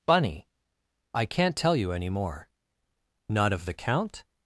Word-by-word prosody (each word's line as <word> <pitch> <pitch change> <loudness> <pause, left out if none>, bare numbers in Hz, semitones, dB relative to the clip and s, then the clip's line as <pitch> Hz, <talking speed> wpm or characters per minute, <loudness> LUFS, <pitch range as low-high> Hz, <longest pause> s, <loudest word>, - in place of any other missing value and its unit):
Bunny, - - +4 0.7
I 115 - +2
can't 180 +8 +2
tell 165 +1 +4
you 95 - 0
any 90 0 -3
more." 95 -5 -5 0.8
"Not 105 -1 +3
of 90 -3 -5
the 90 - -4
Count?" 205 - -2
100 Hz, 150 wpm, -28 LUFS, -, 0.8 s, Bunny